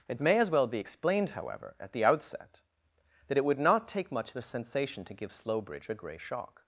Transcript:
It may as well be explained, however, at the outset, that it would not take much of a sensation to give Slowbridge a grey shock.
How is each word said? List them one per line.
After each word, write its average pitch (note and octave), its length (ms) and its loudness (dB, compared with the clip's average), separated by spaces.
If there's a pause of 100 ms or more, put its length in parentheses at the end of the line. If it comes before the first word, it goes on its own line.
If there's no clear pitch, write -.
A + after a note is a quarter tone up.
It A#2+ 120 -4
may E3 180 6
as A3+ 140 4
well C#3 160 6
be A2+ 120 -2
explained, F3+ 540 0
however, A#1 480 -10
at - 140 -12
the A2 120 0
outset, - 580 2 (640)
that C#3 100 0
it C3+ 80 4
would C#3+ 140 2
not G#3 280 4
take F#3+ 240 -6
much A2+ 200 -4
of - 60 -12
a - 60 -6
sensation A#2+ 640 -6
to G2+ 100 -12
give G2+ 160 -8
Slowbridge G#2 580 -6
a A2 60 -4
grey E2 240 -10
shock. - 380 -10 (100)